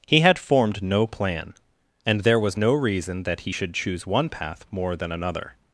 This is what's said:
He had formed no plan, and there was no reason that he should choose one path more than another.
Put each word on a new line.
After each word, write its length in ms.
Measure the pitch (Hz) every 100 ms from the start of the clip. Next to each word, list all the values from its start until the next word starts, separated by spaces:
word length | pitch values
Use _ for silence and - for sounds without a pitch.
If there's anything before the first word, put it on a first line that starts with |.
He 160 | - 156
had 180 | 170 175
formed 420 | - 135 110 101
no 260 | 95 101 110
plan, 460 | - 98 82 - - _ _ _ _
and 160 | 113 107
there 180 | 107 117
was 180 | 104
no 180 | 101 110
reason 500 | 147 123 95 85 90
that 180 | 90 85
he 120 | -
should 240 | - 95
choose 340 | 82 98 87 -
one 220 | 107 160
path 360 | - 78 78 -
more 260 | 95 90 85
than 160 | 87
another. 420 | 85 87 82 - _ _